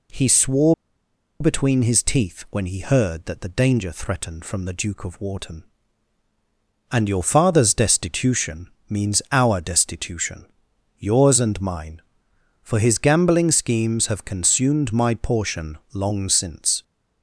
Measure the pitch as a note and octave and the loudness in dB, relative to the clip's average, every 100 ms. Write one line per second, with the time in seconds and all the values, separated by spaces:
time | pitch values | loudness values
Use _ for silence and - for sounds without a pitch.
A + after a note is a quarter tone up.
0 | _ - C3 - - C3+ D#3 E3 _ _ | _ -2 2 2 2 2 4 2 _ _
1 | _ _ _ _ D3 - C3+ C3 A#2 A2+ | _ _ _ _ -2 0 0 2 2 2
2 | - D3 F#2 - - G#2 F#2 F#2+ - C3+ | 2 0 -2 -6 -8 -6 -6 -8 0 2
3 | G2 E2 - E2+ F#2 - C3 A#2+ F#2 - | 2 -4 -10 -10 -6 0 2 2 -2 -8
4 | - F#2+ - D#2+ - G2 F#2 F2+ G#2+ G2 | -6 -6 -6 -12 -8 -6 -6 -4 -6 -6
5 | F#2 - G2 F#2+ - D#2+ - _ _ _ | -10 -8 -8 -8 -10 -14 -16 _ _ _
6 | _ _ _ _ _ _ _ _ _ B2 | _ _ _ _ _ _ _ _ _ -2
7 | G#2 F#2+ - D3 F#3 D3 A2 - G#2+ - | 0 0 2 4 4 4 4 2 2 0
8 | F2 - B2+ B2 - D#2+ F#2 _ _ G#2 | -2 -2 -2 0 -4 -10 -16 _ _ -4
9 | G#2 G#2 - C#3 B2 F#2+ E2 E2+ - E2+ | -2 -2 -2 2 2 2 0 -2 -2 -6
10 | - E2+ - - - _ _ _ _ _ | -10 -8 -8 -8 -20 _ _ _ _ _
11 | G2 A#2+ C#3 B2 G#2+ G2 F#2+ E2+ D#2 D#2+ | 0 4 6 6 2 -2 -4 -6 -12 -16
12 | _ _ _ _ _ _ - A2+ A#2 A2 | _ _ _ _ _ _ -4 2 2 2
13 | C#3+ D#3+ F3 E3+ E3+ - - A2+ A2+ A2+ | 2 4 4 4 2 0 0 -2 0 -2
14 | - G#2 - F#2+ F2 - C3 D3+ C3+ A2+ | -2 -4 -6 -2 0 2 2 2 0 2
15 | A#2+ A2+ - A#2 G2+ - D#2 D#2 _ G2 | 2 0 0 0 -2 -6 -8 -12 _ -4
16 | G2 G#2 F#2+ - F2+ D2+ - - _ _ | -2 -2 0 -2 -2 -6 -4 -4 _ _
17 | _ _ | _ _